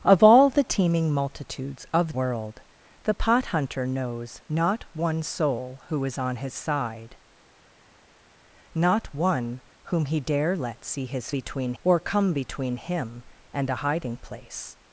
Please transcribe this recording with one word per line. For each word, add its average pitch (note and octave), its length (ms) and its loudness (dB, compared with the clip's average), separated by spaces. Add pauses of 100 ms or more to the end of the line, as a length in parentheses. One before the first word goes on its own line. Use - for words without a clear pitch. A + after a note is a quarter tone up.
Of G3 200 8
all B3 260 10
the C4+ 140 2
teeming E3+ 500 2
multitudes C#3 800 -6
of E3 220 2
world, A#2+ 480 -4 (400)
the G#3+ 120 0
pot A#3+ 320 2
hunter C3+ 420 -2
knows B2 600 -6
not E3 440 0
one D#3+ 280 -2
soul C3 680 -4
who C#3+ 160 -2
is C3+ 120 -4
on B2+ 200 -2
his B2+ 180 -8
side; A2+ 640 -6 (1600)
not F3+ 400 0
one C3 460 -2 (320)
whom D#3+ 140 0
he D3+ 120 0
dare D3+ 380 0
let B2 260 -6
see - 220 -6
his B2 260 -6
between C3 500 -4
or F3+ 160 4
come G3 360 0
between C3 420 -4
him A#2+ 480 -6 (260)
and C3+ 200 -2
a C3 60 -2
hiding C#3 420 -4
place. - 580 -14 (160)